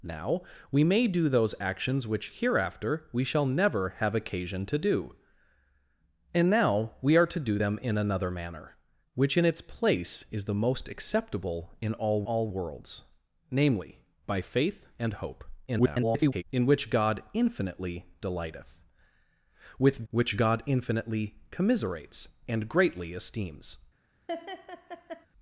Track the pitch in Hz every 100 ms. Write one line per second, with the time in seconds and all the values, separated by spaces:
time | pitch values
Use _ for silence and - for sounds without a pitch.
0 | 87 80 90 180 - - - 139 160 202
1 | 247 175 156 127 110 - 95 92 - 135
2 | 110 107 - - 247 170 90 - 110 160
3 | - 120 131 151 135 135 196 117 92 -
4 | 107 107 - 92 87 92 98 147 196 123
5 | 67 - _ _ _ _ _ _ _ _
6 | _ _ _ 175 175 214 165 104 113 -
7 | 135 160 170 175 120 104 104 104 127 107
8 | 104 95 92 90 85 80 - - _ _
9 | _ - 139 175 170 165 - - 226 101
10 | 87 - - 110 104 101 117 135 - -
11 | - 220 226 95 90 85 85 - 110 110
12 | 107 107 104 113 110 92 85 65 - -
13 | - _ _ _ _ 127 147 107 78 -
14 | _ _ - 98 - 123 165 - - -
15 | 117 - 76 - - - - 113 123 -
16 | 113 113 147 98 - 127 123 143 113 117
17 | 107 107 - 220 240 - 95 - 92 87
18 | - - 98 90 82 76 - - _ _
19 | _ _ _ _ _ _ - - 135 135
20 | 113 113 117 104 113 113 - 131 - 113
21 | 117 110 107 - - - 196 247 104 82
22 | - - - _ - 113 110 160 185 90
23 | 85 90 - 113 92 76 - - - _
24 | _ _ - 330 339 370 - 349 _ 349
25 | _ 330 _ _